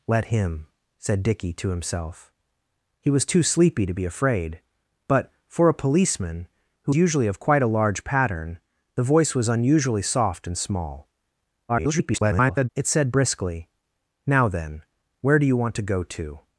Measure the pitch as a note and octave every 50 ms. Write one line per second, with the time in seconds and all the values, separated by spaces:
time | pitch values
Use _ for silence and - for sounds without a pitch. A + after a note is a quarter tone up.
0 | _ - A2+ A2+ G#2+ - A#2+ A2 G2 F2 D#2+ D2+ D2+ _ _ _ _ _ _ _
1 | - - G#2+ F#2+ F#2+ A2+ G#2+ - - F2 E2+ - - G2 F2+ F2 E2 - - F2
2 | E2 E2 F2 - - _ _ _ _ _ _ _ _ _ _ _ _ _ _ _
3 | _ D3 C#3 C#3 - - - F3+ D3+ - - E3 F3 E3+ - - G2+ F2 F2 G2
4 | F#2 F2 - - C#3 C3+ A#2+ F#2+ E2 D#2+ D#2+ - _ _ _ _ _ _ _ _
5 | _ - C#3+ B2+ - _ _ _ _ _ - - E3+ E3 D3+ - - C3+ C#3+ F3+
6 | F#3+ - - - G2 E2+ E2 E2+ F2 _ _ _ _ _ _ _ _ - - D#3
7 | F3+ F3 D3+ D3 A#2 G#2 G2 - - - D3 C#3+ C3 A2+ A2 A2 G#2+ G#2+ F#2+ -
8 | _ - C#3 C3+ C3 A#2 F2+ D#2+ D#2+ E2 E2+ - _ _ _ _ _ _ _ -
9 | B2+ B2 D3 E3 D#3+ - - C3 A2+ A2+ A#2 A#2 A#2+ B2+ D3+ D#3+ C3 C3+ A2+ G2+
10 | F#2 - - C3 A2+ G2 E2+ - - E2+ F2 - - - G2+ F2+ E2+ D2+ C#2 C#2+
11 | - _ _ _ _ _ _ _ _ _ _ _ _ - A#2+ A#2 - C#3+ D3+ E3
12 | - - A2 - G#2+ G#2+ F#2 G2 B2+ C3 - C#3 C3+ A#2+ _ - - - - D#3+
13 | D3 B2+ A#2 C3+ C3+ - - - G2+ F2+ E2+ E2+ D#2+ _ _ _ _ _ _ _
14 | _ _ _ _ _ C#3+ C#3+ C3+ B2 G#2+ F2+ E2+ D#2+ D2+ D2+ D#2 _ _ _ _
15 | _ _ _ _ - C3+ D3 D3+ D3 C3+ B2+ A#2+ A#2 A#2 - - G#2 F#2+ G2 F#2
16 | F2 _ - - E2 D2+ D2 D2 _ _ _